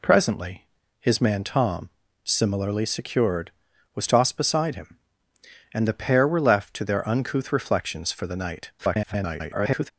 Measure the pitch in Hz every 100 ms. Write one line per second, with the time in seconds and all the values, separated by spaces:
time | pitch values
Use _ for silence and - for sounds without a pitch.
0 | - 190 - 104 90 92 _ _ _ _
1 | 127 110 113 101 98 139 117 85 95 _
2 | _ _ - - 107 98 98 104 110 -
3 | - 131 110 87 82 _ _ _ _ -
4 | - 120 127 - 147 156 160 110 78 -
5 | _ _ _ _ - - _ 107 110 -
6 | - 127 143 170 139 104 - - 104 101
7 | - 120 123 139 - 135 - 95 - 80
8 | 82 - 90 90 90 87 - _ 98 98
9 | 104 104 90 76 80 98 104 139 147